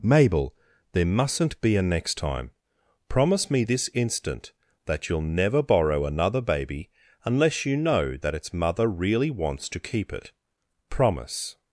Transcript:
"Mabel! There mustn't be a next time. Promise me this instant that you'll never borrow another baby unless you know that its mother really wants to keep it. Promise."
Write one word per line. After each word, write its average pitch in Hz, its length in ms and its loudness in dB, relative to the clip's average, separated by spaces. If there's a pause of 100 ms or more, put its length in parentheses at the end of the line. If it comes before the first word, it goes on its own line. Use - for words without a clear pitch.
"Mabel! 101 540 4 (380)
There 87 120 4
mustn't 135 560 0
be 110 140 4
a 98 60 4
next 87 340 0
time. 64 360 -4 (560)
Promise 175 440 0
me 131 120 2
this 120 320 0
instant 110 600 -4 (320)
that - 240 -4
you'll 80 120 0
never 92 400 0
borrow 78 440 2
another 85 360 0
baby 73 480 -4 (360)
unless 143 400 0
you 139 120 0
know 101 400 0
that 73 180 -4
its - 180 -10
mother 87 340 0
really 107 420 0
wants 78 400 -6
to - 100 -10
keep - 340 -6
it. - 180 -12 (580)
Promise." - 680 -2 (160)